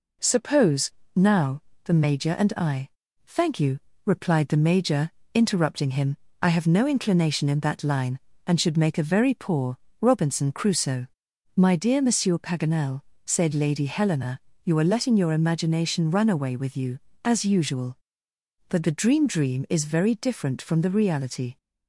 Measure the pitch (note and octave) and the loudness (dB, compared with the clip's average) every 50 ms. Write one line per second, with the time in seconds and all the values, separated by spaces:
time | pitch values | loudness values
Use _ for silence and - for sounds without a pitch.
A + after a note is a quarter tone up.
0 | _ _ _ _ - - - A#3+ - - C#4+ D4 A#3+ E3+ C#3+ C3+ - - - - | _ _ _ _ -4 -2 -2 -2 -2 2 2 4 4 4 2 0 -4 -6 -8 -16
1 | - - _ F3+ F#3 G#3 G#3 F#3+ D3 C3+ C3+ D3 _ - - - _ - F3 D#3+ | -20 -4 _ 2 4 4 4 2 2 0 -2 -6 _ -20 -20 -14 _ 0 2 2
2 | D3+ D3 D3 C3+ - D#3+ E3 - G3+ G3+ - - - D3+ C#3 C3+ C3+ - _ _ | 4 2 0 0 -2 -4 0 0 0 0 0 -2 -2 -2 -2 -4 -6 -10 _ _
3 | _ _ _ _ _ - - - E4+ E4 B3 - D3+ C3+ C3 C#3+ _ - - _ | _ _ _ _ _ -8 -2 -2 -2 -2 0 0 -2 -2 -2 -4 _ -20 -20 _
4 | _ G#3 F3+ - - - E3 D#3 D3+ - D#3+ D3+ D3+ E3 F3 F#3+ F3 - D3+ C#3+ | _ -2 -2 -2 0 0 0 0 2 0 0 2 2 2 2 0 0 0 -2 -2
5 | D3+ E3 _ - - _ _ A3+ A#3 - G#3+ F3+ D#3+ C#3+ - - D3 C3+ C3 C#3+ | -2 -4 _ -18 -20 _ _ 0 2 2 2 0 0 0 0 -4 -4 -2 -2 0
6 | C#3 C#3 C#3+ _ - - _ _ - F3+ E3 F3 D#3+ E3 E3 F#3+ B3 D4 D4 A#3 | -2 -2 -2 _ -12 -20 _ _ 0 0 0 2 2 2 2 4 2 0 -2 -2
7 | - A3 F#3 F3 E3 D#3 C#3+ - D3+ C#3+ C#3+ D3 D3 D3+ - - - D3 C#3+ C3+ | 0 2 2 2 2 0 0 0 -2 0 0 0 -2 -2 -4 -2 -2 -2 -2 -2
8 | B2+ B2+ B2+ - _ - - - _ - F3 D#3 - E3+ D3+ E3 D#3 D#3 - - | -2 -4 -6 -10 _ -20 -20 -12 _ 0 0 0 0 0 2 2 0 2 0 -2
9 | D3 D3+ F#3 G3+ A#3+ C4+ B3+ _ - - F3 C#3 B2+ B2+ B2+ _ - - _ _ | -2 0 0 2 2 2 0 _ -4 -4 -2 -2 -2 -4 -6 _ -14 -20 _ _
10 | G#3+ A#3+ C4 - E3+ C#3+ - - C#3+ C#3 - - - G#3+ F3+ - - C#3+ C3 B2+ | 2 2 2 2 0 -2 0 -2 -2 -2 -2 0 -2 0 0 0 -2 -2 -4 -4
11 | B2 - _ _ _ _ _ _ _ _ _ - F#3 F#3 F3+ D#3+ - A#3 C4 C#4+ | -6 -10 _ _ _ _ _ _ _ _ _ 2 4 4 2 2 0 0 0 2
12 | C#4 B3 G#3+ - - G3 F3 E3 - - F3+ D#3 D#3+ D#3 D#3+ D#3+ D3 C3+ C3 C#3 | 2 0 0 0 0 -2 -2 -2 -4 -6 -4 -2 -2 -2 0 0 -2 -2 -4 -8
13 | _ - - - _ - - - F3 D#3+ C#3+ D3 D3 D3 D3 D3+ C#3+ C3+ - - | _ -16 -20 -20 _ -6 -2 0 0 0 0 0 0 0 0 -2 -4 -4 -2 -2
14 | G#3 G3+ E3 C3+ A#2 - C3 - _ - - _ _ F#3 D#3+ D#3 D#3 F3 G#3 A#3+ | 0 0 0 -2 -4 -6 -8 -10 _ -20 -20 _ _ 0 2 2 2 2 2 0
15 | - C4+ A3+ G3+ F3+ D#3+ D#3 D#3+ D#3+ E3 E3 D#3+ - D#3+ D#3+ E3 E3 D#3+ - - | 2 2 2 2 2 2 2 2 2 0 0 0 0 0 0 0 -2 -2 -2 -2
16 | E3 D#3+ E3+ G3+ A3 A3 F#3+ D3 C#3 C3 B2+ B2 C3+ C3 - C3+ C3 B2+ B2+ C#3 | 0 0 2 2 2 2 0 0 -2 -4 -4 -6 -6 -6 -6 -6 -6 -6 -6 -10
17 | - - - _ - A#3 A#3+ - - G3+ G3+ F#3 D#3 - C#3+ B2+ B2+ B2+ B2+ _ | -14 -20 -20 _ -2 -2 -2 0 0 2 2 2 2 0 -2 -4 -6 -8 -10 _
18 | _ _ _ _ _ _ _ _ _ _ _ _ _ _ - F3 E3 E3+ D3 - | _ _ _ _ _ _ _ _ _ _ _ _ _ _ -4 0 0 0 -2 0
19 | - A3+ C#4 D#4 D4+ A#3+ - E3+ C#3+ C3 B2+ C3 C#3 _ F3 E3 D3 D3 D#3 E3 | 2 2 2 4 2 0 0 0 0 0 -2 -4 -4 _ -2 -2 -2 0 0 0
20 | F#3 A3 A#3+ - - C4 A3+ - - C#3 C3 - - - E3 D#3+ D#3+ F#3 F#3 G#3+ | 2 0 0 0 -2 -6 -4 -2 -4 -4 -4 -6 -4 -2 0 0 0 0 0 0
21 | G#3+ F#3+ D#3+ C#3 C3+ B2+ - - B2+ B2 B2+ _ _ _ _ _ _ | 0 0 0 -2 -4 -6 -6 -8 -8 -8 -8 _ _ _ _ _ _